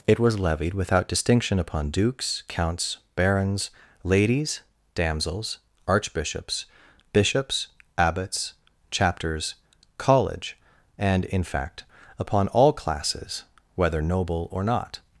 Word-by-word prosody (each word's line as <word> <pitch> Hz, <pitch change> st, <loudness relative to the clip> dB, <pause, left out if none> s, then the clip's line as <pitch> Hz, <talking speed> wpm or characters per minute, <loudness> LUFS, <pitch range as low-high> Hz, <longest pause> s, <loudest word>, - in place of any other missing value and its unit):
It 110 Hz, +1 st, +6 dB
was 115 Hz, -3 st, +4 dB
levied 80 Hz, -2 st, -1 dB
without 95 Hz, -1 st, +2 dB
distinction 115 Hz, +2 st, +3 dB
upon 80 Hz, -4 st, -3 dB
dukes, 120 Hz, -, 0 dB
counts, 85 Hz, 0 st, -2 dB, 0.2 s
barons, 95 Hz, +1 st, +2 dB, 0.3 s
ladies, 110 Hz, -, +3 dB, 0.3 s
damsels, 80 Hz, +6 st, -2 dB, 0.3 s
archbishops, -, -, -1 dB, 0.5 s
bishops, 115 Hz, +7 st, +3 dB, 0.3 s
abbots, 85 Hz, +3 st, +1 dB, 0.4 s
chapters, 80 Hz, -1 st, 0 dB, 0.4 s
college, 135 Hz, -1 st, +2 dB, 0.4 s
and, 95 Hz, -2 st, +2 dB
in 95 Hz, -2 st, -1 dB
fact, 80 Hz, -, -6 dB, 0.3 s
upon 100 Hz, -1 st, +1 dB
all 140 Hz, +6 st, +7 dB
classes, 80 Hz, -, -3 dB, 0.3 s
whether 85 Hz, -3 st, +1 dB
noble 85 Hz, 0 st, -1 dB
or 95 Hz, 0 st, -3 dB
not. 120 Hz, +1 st, -1 dB
95 Hz, 105 wpm, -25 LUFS, 85-110 Hz, 0.5 s, all